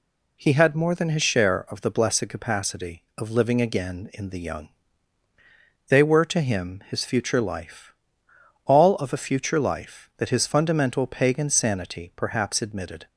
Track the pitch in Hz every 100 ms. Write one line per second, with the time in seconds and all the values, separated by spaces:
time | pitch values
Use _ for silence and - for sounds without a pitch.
0 | _ _ _ _ 160 139 160 156 170 175
1 | 165 156 - 127 101 92 - 95 113 101
2 | 110 - 107 107 - 104 - - 90 85
3 | _ - 110 113 113 120 117 107 92 90
4 | 101 - 98 92 82 78 76 _ _ _
5 | _ _ _ _ _ _ _ _ _ 135
6 | 151 156 165 175 131 101 90 98 - -
7 | - 123 - 131 101 82 82 - - _
8 | _ _ _ _ _ _ - 139 180 202
9 | 143 147 - 135 - 156 113 80 - -
10 | - _ 113 123 - 147 160 160 131 139
11 | 131 - 127 131 147 - 113 95 92 -
12 | 87 - 110 117 98 - 107 104 85 80
13 | -